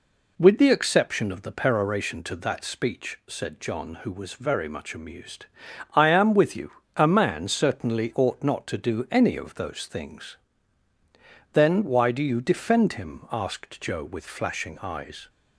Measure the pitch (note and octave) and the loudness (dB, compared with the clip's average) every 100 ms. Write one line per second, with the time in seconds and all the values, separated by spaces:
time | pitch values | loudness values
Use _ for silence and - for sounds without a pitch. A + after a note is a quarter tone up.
0 | _ _ _ - F3+ G#3+ C#4 A#3 - E3 | _ _ _ 6 6 8 4 6 4 2
1 | - - G#2 F#2 G#2+ - C3+ A2 G2+ G#2 | 2 -4 -4 -6 -10 -2 2 2 0 -2
2 | - - E2+ F2+ A2+ F#2 - - B2+ F2+ | -4 -10 -10 -6 -6 -6 -10 -4 -4 -4
3 | - - - - F2 D2+ - E2+ D2 E2 | -14 -14 -16 -10 -10 -8 -8 -8 -8 -10
4 | G#2+ F#2 F#2+ - C3+ A#2+ D#2 D2+ - D#2+ | -10 -10 -12 -8 -4 -2 -4 -10 -12 -14
5 | D#2+ D#2 - - - _ - - - D3+ | -14 -16 -18 -20 -20 _ -20 -18 -2 4
6 | D#3 F3 A3 G3+ C#3+ - - - _ - | 6 6 6 4 2 0 -12 -16 _ 2
7 | D#3 G3+ D3+ D2+ G2 - D3 C3 B2 A2+ | 4 4 2 -2 -6 0 0 0 -2 -2
8 | A2+ - B2+ - C#3+ B2 - G#2 A#2+ A2 | -2 2 0 0 -4 -4 -6 -4 -2 -2
9 | - B3 A3 C#2+ C#2+ - D2+ - - F2+ | 0 2 2 2 -10 -8 -8 -8 -10 -10
10 | C#2+ - - - _ _ _ _ _ _ | -12 -16 -18 -20 _ _ _ _ _ _
11 | _ _ _ - _ D#3 D3+ F#3 F#3 B2 | _ _ _ -20 _ 4 6 4 2 2
12 | A#2+ B2 D3 A#2+ B2 F3 - A#3 G3+ - | 2 0 -2 -2 -2 -2 2 4 4 0
13 | E2 C#2+ - A#2 F#2+ - - - - F2 | -10 -14 -8 -6 -4 -8 -14 -12 -8 -6
14 | D2+ E2+ - - G2 - E2+ D#2+ F#2+ D#2 | -8 -10 -12 -6 -6 -6 -10 -10 -10 -10
15 | C#2 - - _ _ | -10 -16 -20 _ _